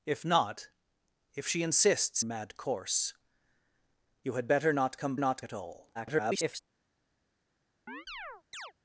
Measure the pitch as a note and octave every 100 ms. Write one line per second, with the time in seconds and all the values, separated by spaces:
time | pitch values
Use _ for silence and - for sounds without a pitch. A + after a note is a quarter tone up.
0 | - C#3+ D#3+ E3+ G#2 A2 - _ _ _
1 | _ _ _ - - E3+ E3 - G#3 D#3+
2 | - - A2+ A2+ G#2+ - C#3+ G#2+ F#2 -
3 | - - _ _ _ _ _ _ _ _
4 | _ _ C3+ A#2+ A#2 C#3+ D#3+ C#3+ C3 -
5 | C#3 C3 C#3 C3 A#2+ A2 E2+ - - A2+
6 | A2 D3+ - - D#3+ - _ _ _ _
7 | _ _ _ _ _ _ _ _ - C5+
8 | F5+ C6+ F5 G#4+ _ - D5 _